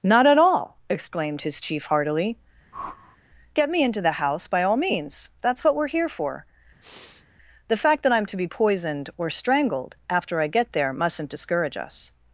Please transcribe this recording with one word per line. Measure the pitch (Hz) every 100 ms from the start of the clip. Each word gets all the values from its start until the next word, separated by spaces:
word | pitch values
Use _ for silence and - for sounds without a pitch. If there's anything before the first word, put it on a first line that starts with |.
"Not | 190 233
at | 277 285
all!" | 349 311 - _ _
exclaimed | 160 - 170 151 147
his | 156 -
chief | - 151
heartily. | - 151 147 156 202 233 _ _ _ - - - - _ _ - -
"Get | - 285
me | 349
into | 262 208
the | 170
house | 156 143 143 -
by | 185
all | 185 233
means; | 370 214 151 - - _
that's | 240 254
what | 320
we're | 285 294
here | 330 330
for. | - 147 135 - _ _ _ - - - - _ _ - - -
The | 220
fact | 302 302
that | 262
I'm | 233 208
to | 190
be |
poisoned | 175 - 214 196 170 147 139 -
or | 165
strangled | - - 277 269 135 127 - -
after | 180 - 165
I | 151
get | 220 240
there | 156 135
mustn't | 135 170 156 151
discourage | - - 175 156 101
us.'" | 64 - - _ _